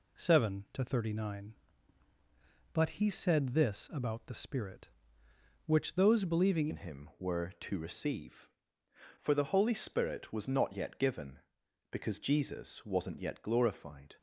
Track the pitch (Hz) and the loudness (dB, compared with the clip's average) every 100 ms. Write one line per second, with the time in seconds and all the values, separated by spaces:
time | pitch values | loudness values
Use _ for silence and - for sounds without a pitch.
0 | _ - - 160 110 98 - - 127 127 | _ -8 4 4 4 -2 -6 -6 -2 0
1 | 110 107 107 101 101 - _ _ _ _ | 0 -4 -4 -8 -12 -18 _ _ _ _
2 | _ _ _ _ _ _ _ - 160 - | _ _ _ _ _ _ _ -2 -2 0
3 | 208 - - 160 131 135 127 101 - 147 | -2 0 2 2 2 2 2 0 -8 -4
4 | 117 113 - 117 - 135 98 101 - _ | -4 -6 -10 -10 -6 -6 -6 -10 -20 _
5 | _ _ - _ _ _ - 156 - - | _ _ -20 _ _ _ 2 2 2 4
6 | 202 226 185 165 190 165 151 160 90 71 | 6 6 2 2 4 2 0 -2 -8 -10
7 | 78 - 92 85 85 - - 95 80 - | -14 -6 -2 -2 -2 -6 -6 -4 0 0
8 | 147 110 - - - _ _ _ _ - | 0 -2 -8 -18 -20 _ _ _ _ -20
9 | - - - 143 139 190 220 226 - - | -20 -6 0 0 4 2 4 2 2 2
10 | 85 73 - 110 113 135 113 98 85 - | 0 -2 -6 -4 0 2 2 0 -6 0
11 | 135 90 69 69 _ _ _ _ _ - | 0 0 -10 -14 _ _ _ _ _ -6
12 | - 101 - 147 135 57 - - 107 95 | -4 -4 0 0 0 -4 -6 -8 0 0
13 | 92 78 87 - - 117 120 - 73 71 | 0 -4 -6 -6 -2 2 2 -2 -14 -16
14 | 69 - | -18 -20